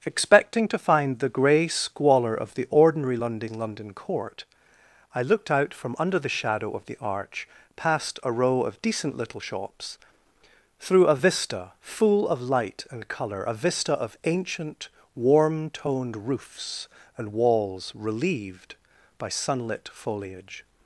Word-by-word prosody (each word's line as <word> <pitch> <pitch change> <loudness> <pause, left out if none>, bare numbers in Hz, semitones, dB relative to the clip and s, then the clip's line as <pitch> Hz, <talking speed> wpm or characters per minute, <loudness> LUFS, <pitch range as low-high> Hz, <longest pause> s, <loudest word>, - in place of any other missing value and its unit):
Expecting 210 +2 +5
to - - -1
find 145 -7 +3
the 135 - 0
grey 145 +6 +4
squalor 135 -7 +3
of - - -6
the 125 - -3
ordinary 150 -5 +5
London 115 -1 -5
London 110 -2 -8
court, - - -7 0.7
I 125 - -1
looked 215 - +1
out 140 0 +2
from 125 -1 -8
under 180 +2 +1
the 140 - -4
shadow 110 -3 -2
of - - -9
the - - -12
arch - - -6 0.3
past 155 -2 -1
a 130 - -1
row 125 +2 +2
of - - -6
decent 225 -1 -2
little - - -8
shops - - -9 0.8
through 185 -1 +6
a 155 - +5
vista 135 - 0
full 210 -2 +2
of 125 -1 -2
light 125 -3 -1
and - - -13
colour 100 -2 -6
a 115 - -3
vista 160 +4 0
of - - -4
ancient, 170 -2 -4 0.3
warm 155 +4 +4
toned 130 -7 -5
roofs 135 -5 -6 0.3
and 105 -3 -9
walls 110 -5 +1
relieved 110 - -5 0.4
by - - -7
sunlit 125 -6 -3
foliage. 95 -2 -10
130 Hz, 145 wpm, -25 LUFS, 110-155 Hz, 0.8 s, through